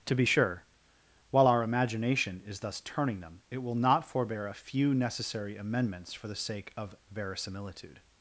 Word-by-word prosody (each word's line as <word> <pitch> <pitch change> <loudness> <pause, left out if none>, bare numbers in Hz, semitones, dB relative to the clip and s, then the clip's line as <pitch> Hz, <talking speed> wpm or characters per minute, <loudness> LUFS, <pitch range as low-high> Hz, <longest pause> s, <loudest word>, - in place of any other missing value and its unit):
To 135 - +1
be 130 -1 +4
sure, 90 -7 +4 0.7
while 135 -1 +8
our 120 -1 +6
imagination 115 -4 +1
is 100 -1 -9
thus 105 -3 -6
turning 125 -10 -2
them, 85 +2 -17
it 130 +1 -6
will 120 -1 -4
not 130 +7 +4
forbear 110 -5 -3
a 100 - -8
few 140 +3 +1
necessary 115 -4 -2
amendments 105 -4 -3
for 110 - -10
the 105 - -8
sake 105 0 -6
of 105 -4 -9 0.2
verisimilitude. 100 -1 -8
110 Hz, 170 wpm, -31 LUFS, 100-125 Hz, 0.7 s, while